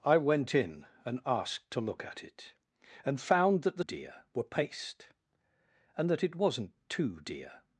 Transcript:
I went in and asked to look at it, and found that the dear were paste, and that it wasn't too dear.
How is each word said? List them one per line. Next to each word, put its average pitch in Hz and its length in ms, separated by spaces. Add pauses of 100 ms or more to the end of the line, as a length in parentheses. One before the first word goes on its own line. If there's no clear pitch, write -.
I 151 140
went 147 380
in 85 320 (180)
and 123 220
asked - 420
to 123 120
look 107 220
at - 200
it, - 300 (520)
and 139 160
found 185 400
that - 160
the 175 60
dear - 520
were 117 80
paste, - 640 (920)
and 160 100
that 170 160
it 165 120
wasn't 151 380 (140)
too 101 340
dear. 71 420 (160)